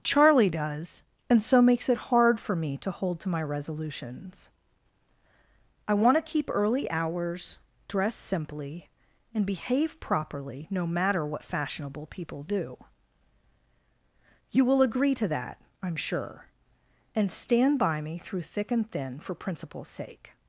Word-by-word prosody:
Charlie 290 -7 +7
does, 155 0 -4 0.3
and 235 -3 +7
so 250 +2 +7
makes 245 -1 +6
it 250 -2 0
hard 235 -2 +6
for 205 - -3
me 155 -5 -3
to 190 - -4
hold 180 -1 -4
to 190 - -4
my 165 -2 -1
resolutions. 150 +2 -7 1.4
I 210 - +3
want 235 +8 +6
to 320 0 -3
keep 305 -3 -1
early 215 +7 +1
hours, 170 +2 -3 0.3
dress 200 +3 0
simply, 150 -2 -2 0.4
and 215 -3 +1
behave 255 - -1
properly 140 -1 -4
no 180 -3 -2
matter 175 0 +1
what 150 0 -7
fashionable 145 +1 -5
people 160 -4 -10
do. 200 +6 -4 1.7
You 265 - +4
will 265 +1 +5
agree 265 +2 +3
to 225 -5 -1
that, 150 -6 -4 0.2
I'm 175 -3 -4
sure, 155 - -4 0.7
and 210 -4 +1
stand 260 +8 +3
by 160 -11 +1
me 160 +3 -7
through 180 +1 -6
thick 205 +7 -5
and 225 -2 0
thin 135 - -6
for 185 - -7
principle's 175 -2 -7
sake." - - -7
185 Hz, 145 wpm, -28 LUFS, 155-235 Hz, 1.7 s, Charlie